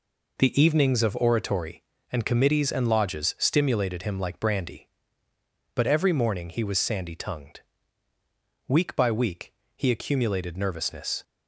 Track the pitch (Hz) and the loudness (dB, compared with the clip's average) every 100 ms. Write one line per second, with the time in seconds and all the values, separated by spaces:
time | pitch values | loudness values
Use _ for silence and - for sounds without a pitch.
0 | _ _ _ - 135 - 160 156 135 123 | _ _ _ 0 2 4 4 4 2 2
1 | 110 104 120 117 - 95 80 - _ _ | 0 2 2 2 0 -4 -4 -12 _ _
2 | _ 123 - 120 139 151 139 131 120 110 | _ -4 0 2 2 2 0 0 2 2
3 | 101 92 - - - 147 143 110 98 90 | 0 -2 -6 -4 0 0 2 0 -2 -2
4 | 107 95 92 - 110 101 87 - _ _ | -4 -2 -4 -2 -2 0 -4 -12 _ _
5 | _ _ _ _ _ _ _ - 120 156 | _ _ _ _ _ _ _ -2 0 2
6 | 185 156 117 92 87 120 107 98 - 101 | 2 2 2 0 -4 -4 -2 -2 -2 -2
7 | 85 82 - 80 71 - _ _ _ _ | -4 -6 -6 -8 -10 -20 _ _ _ _
8 | _ _ _ _ _ _ - 143 185 - | _ _ _ _ _ _ 0 0 2 0
9 | 123 110 120 85 - _ _ _ 131 117 | 0 2 -2 -4 -16 _ _ _ 0 0
10 | - 135 117 95 87 85 98 85 - 78 | 0 0 0 0 -4 -4 -4 -2 -8 -8
11 | - - - _ | -8 -8 -10 _